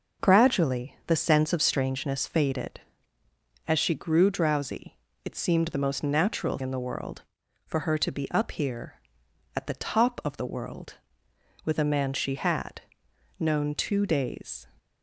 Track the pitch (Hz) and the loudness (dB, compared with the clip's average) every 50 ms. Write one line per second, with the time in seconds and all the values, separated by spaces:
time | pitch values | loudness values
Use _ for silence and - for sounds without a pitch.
0 | _ _ _ _ - - 185 208 240 262 - - 165 131 127 123 123 139 - _ | _ _ _ _ 4 6 8 8 8 6 4 2 0 0 0 -4 -6 -10 -14 _
1 | _ - 170 - - - 156 151 151 - - 156 - - - 147 131 135 131 131 | _ 0 0 0 4 4 4 4 6 2 2 0 0 0 0 0 0 0 -2 -4
2 | - 147 139 135 - - - 160 147 139 127 131 - - _ - - _ _ _ | -4 -4 -4 -4 -6 -2 0 0 2 2 0 -4 -6 -8 _ -16 -20 _ _ _
3 | _ _ _ _ _ _ _ _ _ _ _ _ _ - 160 156 - - 160 - | _ _ _ _ _ _ _ _ _ _ _ _ _ -2 0 0 0 -2 -2 -2
4 | - 165 156 165 185 202 190 - 165 156 151 147 143 - - - - - _ _ | 0 2 4 6 6 4 4 2 2 2 2 0 -2 -4 -8 -10 -10 -16 _ _
5 | _ _ _ _ _ - - - - - 170 165 165 156 - 143 143 139 143 - | _ _ _ _ _ -10 -8 -4 0 2 4 4 2 2 0 0 0 0 -2 -2
6 | - 143 143 151 175 220 - - - 143 - 131 131 131 131 127 123 123 - - | -2 0 2 2 2 2 0 -2 -4 -4 -2 -2 -4 -4 -4 -4 -4 -4 -6 -6
7 | - - - - _ _ _ _ _ _ _ _ _ _ - 156 - 160 156 151 | -6 -8 -10 -12 _ _ _ _ _ _ _ _ _ _ -4 -2 0 0 0 0
8 | - - 139 147 139 - - - - - - - 147 131 120 117 123 147 - _ | 0 -2 -4 -4 -6 -2 -2 -2 -2 -2 -4 -4 -2 -2 -2 -6 -10 -12 -14 _
9 | _ _ _ _ _ _ _ _ _ _ _ - - - 131 _ - - - 220 | _ _ _ _ _ _ _ _ _ _ _ -6 -6 -6 -8 _ -6 -2 2 2
10 | 233 254 254 - - 143 - - 127 123 - 127 117 120 - - - - - - | 2 2 0 -4 -6 -6 -4 -4 -6 -6 -4 -6 -6 -8 -10 -12 -14 -14 -18 -20
11 | _ _ _ _ _ _ _ _ _ _ _ _ - 160 156 - 147 147 147 143 | _ _ _ _ _ _ _ _ _ _ _ _ -4 -2 0 2 2 2 2 2
12 | 139 135 135 - - - 135 - - 180 165 135 - - - - - _ _ _ | 0 0 -2 -4 -4 -4 -4 -2 0 -2 0 0 -4 -8 -12 -16 -20 _ _ _
13 | _ _ _ _ _ _ _ _ 160 160 156 147 147 147 147 - - - 202 202 | _ _ _ _ _ _ _ _ 0 0 2 2 0 -2 -2 -4 -2 -2 0 0
14 | 202 185 165 143 131 123 - - - - - - - - - - _ _ _ _ | 2 2 0 0 0 -2 -6 -10 -12 -14 -14 -14 -16 -20 -20 -20 _ _ _ _